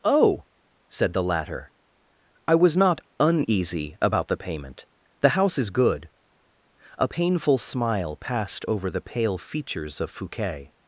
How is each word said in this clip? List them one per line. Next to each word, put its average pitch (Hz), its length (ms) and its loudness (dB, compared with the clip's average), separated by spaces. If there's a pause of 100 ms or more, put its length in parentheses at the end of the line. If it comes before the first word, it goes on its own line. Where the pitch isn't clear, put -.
"Oh!" 226 420 4 (440)
said 90 240 0
the 92 100 2
latter, 80 480 -2 (760)
"I 165 80 6
was 165 200 4
not 185 260 4 (180)
uneasy 92 800 0
about 95 260 0
the 92 100 0
payment; 73 500 -10 (340)
the 139 80 6
house 190 280 0
is 113 120 0
good." 95 400 0 (880)
A 123 100 0
painful 170 540 0
smile 104 580 -2
passed - 500 -6
over 95 220 -2
the 87 120 -4
pale 110 360 -2
features - 640 -8
of 80 100 -4
Fouquet. 87 600 -8 (160)